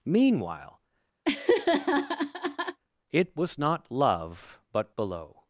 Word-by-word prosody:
Meanwhile, 230 - +2 2.3
it 180 -2 +2
was 165 -1 -2
not 155 0 0
love 85 - 0
but 110 0 -2
below. 90 -7 -7
145 Hz, 75 wpm, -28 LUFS, 105-175 Hz, 2.3 s, Meanwhile